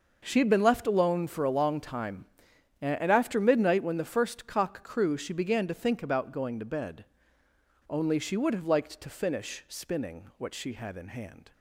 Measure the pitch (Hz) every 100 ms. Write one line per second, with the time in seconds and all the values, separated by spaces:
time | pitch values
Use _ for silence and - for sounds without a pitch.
0 | _ _ - 254 240 202 214 240 254 196
1 | 175 175 170 - 135 131 151 151 - 127
2 | 107 95 - _ _ _ _ _ 143 147
3 | 170 214 240 226 208 254 196 190 170 165
4 | 151 233 233 - - 214 190 - - -
5 | 185 143 - 170 180 226 180 170 240 240
6 | 151 131 - 143 127 120 110 151 104 80
7 | - _ _ _ _ _ _ _ - 147
8 | 160 156 - 190 311 208 160 156 151 -
9 | - - 190 123 - - _ - - 170
10 | 98 82 95 _ 123 - 135 110 113 92
11 | 87 123 95 - - _